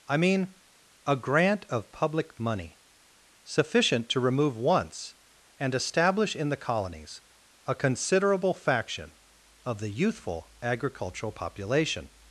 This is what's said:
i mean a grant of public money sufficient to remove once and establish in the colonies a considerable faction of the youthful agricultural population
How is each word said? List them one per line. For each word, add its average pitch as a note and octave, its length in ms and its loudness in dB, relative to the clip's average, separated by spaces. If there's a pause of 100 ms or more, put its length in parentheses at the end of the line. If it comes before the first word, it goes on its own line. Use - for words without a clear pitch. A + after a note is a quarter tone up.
i C#3 100 2
mean F#3 360 2 (520)
a C#3+ 100 4
grant E3+ 500 2
of A2+ 260 -4
public D#3 480 -2
money G#2+ 400 -4 (640)
sufficient C#3+ 640 2
to C3+ 100 2
remove B2+ 360 2
once A2+ 600 0 (440)
and C3+ 140 0
establish F#3 600 2
in D3 140 -2
the C#3+ 80 0
colonies F#2 640 -6 (460)
a C3+ 60 0
considerable F#3+ 800 2
faction A2 600 -2 (520)
of A#2 140 -4
the G#2+ 100 -4
youthful G#2 600 -4 (100)
agricultural A#2+ 720 -4
population G2 800 -2 (200)